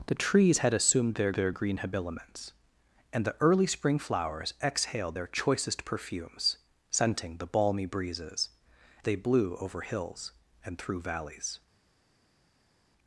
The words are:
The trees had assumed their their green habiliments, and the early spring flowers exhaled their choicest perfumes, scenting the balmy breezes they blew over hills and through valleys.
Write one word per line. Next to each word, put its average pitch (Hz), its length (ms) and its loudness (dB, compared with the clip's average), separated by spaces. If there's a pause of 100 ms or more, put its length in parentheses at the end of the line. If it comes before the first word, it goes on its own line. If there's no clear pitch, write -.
The 135 80 0
trees 190 440 6
had 120 140 4
assumed 117 420 4
their 101 180 2
their 95 160 2
green 98 280 -2
habiliments, 92 720 -6 (580)
and 113 140 0
the 101 160 -2
early 185 260 6
spring 147 320 0
flowers 80 540 -4 (100)
exhaled 98 540 -2
their 87 140 -6
choicest - 560 -2
perfumes, - 760 -4 (320)
scenting 98 480 0
the 87 80 -6
balmy 101 400 2
breezes 87 640 -6 (540)
they 107 120 2
blew 104 400 2
over 92 260 -6
hills - 520 -8 (320)
and 87 120 -8
through 92 240 -6
valleys. 82 600 -8 (1500)